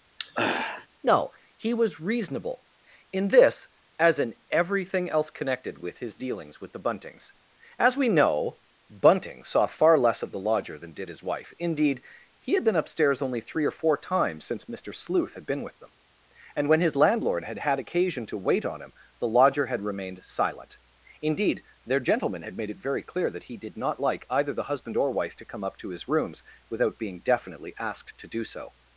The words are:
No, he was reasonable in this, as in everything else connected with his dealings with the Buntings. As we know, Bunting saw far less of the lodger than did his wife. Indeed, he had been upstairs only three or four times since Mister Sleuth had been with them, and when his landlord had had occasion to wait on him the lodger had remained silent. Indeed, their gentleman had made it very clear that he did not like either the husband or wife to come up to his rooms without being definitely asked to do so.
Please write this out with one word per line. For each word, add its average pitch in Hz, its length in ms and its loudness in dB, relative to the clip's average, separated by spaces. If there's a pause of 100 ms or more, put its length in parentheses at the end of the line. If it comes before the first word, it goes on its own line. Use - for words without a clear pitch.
(1040)
No, 196 300 4 (240)
he 226 180 -2
was 214 260 0
reasonable 165 640 -4 (480)
in 190 160 0
this, 185 400 6 (300)
as 160 200 4
in 117 160 -2 (160)
everything 180 600 0
else 156 200 0
connected 131 480 -4
with 85 200 -8
his 113 180 -8
dealings 98 440 -8
with 92 120 -12
the 107 60 -12
Buntings. 95 560 -6 (440)
As 247 180 4
we 269 120 2
know, 107 500 4 (300)
Bunting 107 560 4
saw 110 220 2
far 160 320 6
less 117 240 4
of 92 100 -6
the 101 60 -6
lodger 104 400 -2
than 82 140 -12
did 92 160 -8
his 80 140 -12
wife. 78 360 -6
Indeed, 151 440 0 (360)
he - 160 -2
had 247 100 0
been 208 120 2
upstairs 143 440 0
only 127 200 -2
three 156 240 -4
or 127 60 2
four 156 260 2
times 110 480 -2
since - 240 -6
Mister 110 240 -10
Sleuth 175 420 -2
had 92 120 -12
been 135 160 -4
with - 180 -12
them, - 100 -20 (640)
and 147 140 0
when 160 120 6
his 160 160 2
landlord 139 480 4
had 110 140 -8
had 139 220 0
occasion 170 460 -2
to 107 120 -6
wait 147 260 0
on 78 160 -6
him 71 120 -14 (260)
the 120 100 -2
lodger 135 380 6
had 113 160 -4
remained 95 420 -6
silent. 76 540 -4 (420)
Indeed, 156 440 0 (200)
their 131 160 2
gentleman 135 420 0
had 98 140 -10
made 107 140 -6
it 95 100 -10
very 127 220 -2
clear 180 280 -4
that 87 140 -10
he 120 120 -10
did 104 200 -12
not 127 240 -4
like 123 300 0
either 143 220 0
the 107 180 -6
husband 117 260 -4
or 135 140 2
wife 90 260 -2
to - 80 -16
come 104 200 -8
up 95 140 -6
to 107 100 -10
his 87 180 -8
rooms 123 380 -2 (260)
without 113 260 0
being 92 240 -6
definitely 87 560 -2
asked - 420 -8
to 92 100 -18
do 113 160 -4
so. - 300 -10 (220)